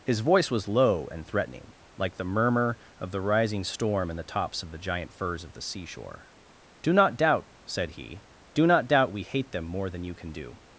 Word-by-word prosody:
His 120 -4 0
voice 175 +6 +5
was 115 -6 -2
low 125 +6 +3
and 80 -1 -11
threatening 65 -4 -5 0.3
like - - -2
the 95 - -6
murmur 120 +4 +2 0.2
of 90 0 -9
the 100 -1 -4
rising 105 -1 +1
storm 95 -2 -1
in 85 - -7
the 85 - -7
tops - - -3
of 85 - -13
the 80 - -11
giant 90 -1 -5
firs 90 -2 -5
of 80 - -17
the - - -16
seashore. - - -10 0.5
"Do 165 - +2
not 195 0 +6
doubt," 160 0 +4 0.2
said - - -3
he. - - -14 0.3
"Do 155 +2 +5
not 170 -8 +6
doubt 135 -4 +5
we 100 -2 -6
hate 135 -1 -4
them 85 -2 -5
more 95 +3 -5
than 90 0 -9
you 90 -1 -8
can 85 -2 -13
do." - - -12
100 Hz, 215 wpm, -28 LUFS, 90-125 Hz, 0.5 s, not